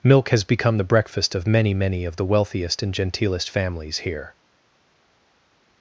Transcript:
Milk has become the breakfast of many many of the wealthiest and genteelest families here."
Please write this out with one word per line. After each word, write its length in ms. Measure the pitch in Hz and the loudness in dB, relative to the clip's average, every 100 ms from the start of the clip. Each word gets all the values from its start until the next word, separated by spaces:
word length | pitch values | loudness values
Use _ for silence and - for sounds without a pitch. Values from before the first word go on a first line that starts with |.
Milk 260 | 123 135 - | 4 2 2
has 140 | 117 | -2
become 360 | 98 117 120 110 | 2 2 4 0
the 80 | |
breakfast 500 | 92 113 - - - | 2 2 2 -4 -4
of 100 | 95 | -2
many 280 | 90 110 107 | 2 2 2
many 320 | 98 95 90 | 0 0 -2
of 100 | 87 | -4
the 80 | 82 | -4
wealthiest 580 | 95 104 101 98 87 - | 0 2 2 -2 -4 -4
and 120 | 101 | -4
genteelest 560 | 95 95 - 104 90 - | -2 -4 0 -2 -2 -2
families 500 | 104 92 85 78 - | -2 -2 -6 -8 -8
here." 340 | 95 76 67 _ _ _ _ _ _ _ _ _ _ _ _ _ _ _ | -6 -8 -12 _ _ _ _ _ _ _ _ _ _ _ _ _ _ _